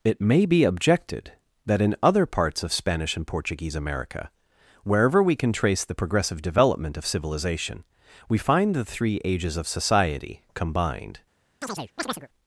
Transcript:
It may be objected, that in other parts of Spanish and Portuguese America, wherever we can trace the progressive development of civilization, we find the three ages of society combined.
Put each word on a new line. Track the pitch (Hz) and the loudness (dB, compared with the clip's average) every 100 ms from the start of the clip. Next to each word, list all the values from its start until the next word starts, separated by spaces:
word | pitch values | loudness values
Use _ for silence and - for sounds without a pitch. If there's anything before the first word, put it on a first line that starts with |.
It | 110 104 | 0 2
may | 104 143 202 | 4 4 6
be | 175 | 4
objected, | 113 90 - 170 - - - _ _ _ - | 4 2 2 2 0 -12 -12 _ _ _ -2
that | 101 | 2
in | 104 104 | 2 4
other | 151 202 | 2 4
parts | 175 - 80 - | 0 0 -2 -2
of | 85 | -4
Spanish | - - 82 78 | -4 -2 -2 -4
and | - 80 | -6 -6
Portuguese | 85 - 82 82 | -6 -6 -8 -6
America, | 76 73 69 - - - _ _ _ _ _ | -6 -6 -6 -8 -12 -12 _ _ _ _ _
wherever | 101 104 123 190 | 0 4 4 4
we | 190 | 2
can | 143 123 | 2 0
trace | 110 107 95 | 2 2 0
the | - | -4
progressive | - 92 104 - 82 | -6 0 0 0 -4
development | 87 80 131 - 80 73 | 0 4 4 2 -4 -6
of | - | -4
civilization, | 87 78 76 87 82 - - - _ _ - - | -4 -4 -4 -4 -4 -8 -10 -18 _ _ -20 -2
we | 110 | -2
find | - 156 208 | 2 2 2
the | 160 110 | 0 -4
three | - 113 101 | -2 -2 0
ages | 92 90 85 80 | -2 -2 -2 -4
of | 78 | -6
society | - - 104 87 71 - - _ | -4 2 2 2 -2 -10 -16 _
combined. | - 85 80 82 58 52 50 _ _ _ _ 262 208 135 - 254 185 135 _ | -6 -2 0 -2 -4 -10 -16 _ _ _ _ -10 -8 -10 -8 -8 -8 -12 _